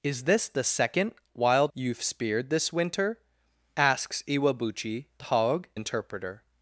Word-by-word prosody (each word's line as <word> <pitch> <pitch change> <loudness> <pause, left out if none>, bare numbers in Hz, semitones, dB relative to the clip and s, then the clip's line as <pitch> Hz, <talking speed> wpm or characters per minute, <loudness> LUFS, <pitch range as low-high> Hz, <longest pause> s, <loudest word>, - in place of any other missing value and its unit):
"Is 140 -4 -2
this 200 - +4
the 135 - -2
second 185 - +2 0.2
wild 130 +5 +4
you've 125 -2 -4
speared 115 +2 -1
this 160 +1 +1
winter?" 175 +6 0 0.6
asks - - +3
Iwabuchi, 125 -3 -1 0.2
hog 155 +11 +1
interpreter. 110 -1 -6
140 Hz, 120 wpm, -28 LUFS, 120-165 Hz, 0.6 s, this